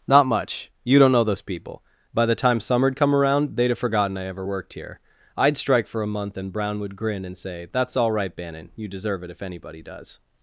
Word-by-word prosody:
"Not 140 +1 +8
much. 120 -3 -3
You 135 +3 +6
don't 135 -1 +8
know 120 -2 +5
those 105 -3 -2
people. 90 -4 -10 0.3
By 115 - +3
the 115 0 +2
time 125 -1 +3
summer'd 130 +4 +2
come 145 0 +3
around, 140 +1 +2
they'd 120 0 +2
have 120 - -1
forgotten 105 -5 0
I 95 - -6
ever 95 0 -7
worked 95 -1 -6
here. - - -12 0.4
I'd 145 +1 +4
strike 130 -4 +2
for 110 - -5
a 105 - -2
month 100 -1 -5
and 95 0 -6
Brown 105 +1 -3
would 100 -1 -7
grin 105 -2 -4
and 90 0 -10
say: 90 -2 -9
'That's 130 0 -1
all 120 -3 +3
right, 100 -5 -2
Bannon, 80 -2 -11
you 110 -1 -8
deserve 95 -1 -5
it 90 - -10
if 85 - -19
anybody 85 -4 -10
does. - - -15
105 Hz, 235 wpm, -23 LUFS, 95-125 Hz, 0.4 s, Not